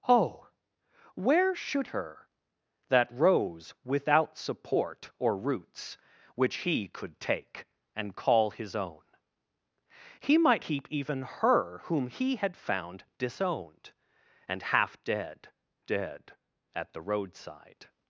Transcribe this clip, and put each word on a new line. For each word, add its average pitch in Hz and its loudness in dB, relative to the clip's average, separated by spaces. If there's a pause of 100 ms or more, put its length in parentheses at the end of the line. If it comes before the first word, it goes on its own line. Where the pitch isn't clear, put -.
Oh, 214 4 (680)
where 330 2
should - -4
her, 80 -8 (640)
that 123 4
rose 120 2 (100)
without 143 2
support - -4
or 113 2
roots, 104 -6 (380)
which 123 0
he 131 -2
could - -12
take - -4 (300)
and 104 -6
call 113 4
his 107 -10
own? 87 -4 (1200)
He 302 4
might 294 4
keep 139 -4
even 143 -4
her 123 2
whom 139 0
he 262 -4
had 190 -4
found 92 -6 (140)
disowned 123 -4 (560)
and 92 -6
half - 2
dead 98 -4 (360)
dead 87 -6 (400)
at 85 -8
the 82 -10
roadside. 90 -8 (220)